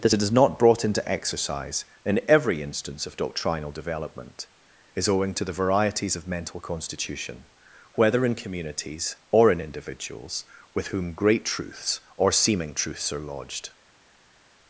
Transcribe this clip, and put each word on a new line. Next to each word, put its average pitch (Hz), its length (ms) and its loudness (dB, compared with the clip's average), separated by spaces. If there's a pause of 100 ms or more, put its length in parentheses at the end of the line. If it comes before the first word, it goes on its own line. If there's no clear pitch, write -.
That 113 120 6
it 104 100 2
is 104 80 0
not 123 260 6
brought 117 280 6
into 107 240 0
exercise 71 760 -6 (200)
in 101 220 2
every 123 360 4
instance 71 420 -8
of - 120 -12
doctrinal 78 540 -4
development 76 760 -10 (480)
is 95 140 0
owing 95 260 2
to 101 100 -2
the 90 80 -6
varieties 98 640 2
of 85 120 -8
mental 87 340 -6
constitution, 73 840 -8 (500)
whether 113 300 4
in 120 100 2
communities 80 840 -8 (140)
or 110 200 8
in 85 80 2
individuals, 73 840 -10 (280)
with 95 140 -2
whom 87 260 -4
great 104 320 4
truths - 540 -6 (160)
or 95 160 4
seeming 87 440 2
truths - 360 -4
are 76 100 -6
lodged. 71 500 -10 (1000)